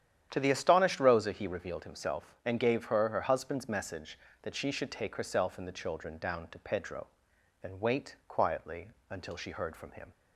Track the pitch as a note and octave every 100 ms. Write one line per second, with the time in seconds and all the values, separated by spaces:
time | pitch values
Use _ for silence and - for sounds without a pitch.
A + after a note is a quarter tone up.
0 | _ _ _ D3+ C3+ C3 - F3+ F#3 -
1 | C3 A#2 G#2 F#2 G2 F2 F2+ E2+ - D#2
2 | - D2 - _ A#2 A#2 A#2+ A#2 - A2
3 | A2 G#2+ - C3 - C#3 - G2+ - E2
4 | D2+ - - _ G#2+ - C#3 C#3 B2+ -
5 | G2+ - A2+ A2 F#2 - F2+ - F#2 E2
6 | E2 D#2+ F#2 E2+ E2 - - G2+ - C#2
7 | - _ _ _ _ _ F#2 F#2+ A2+ C#3
8 | - - _ - F#2 D#2 - E2+ G2 -
9 | _ G2 F#2+ F2 - E2+ E2+ - D2+ -
10 | - _ _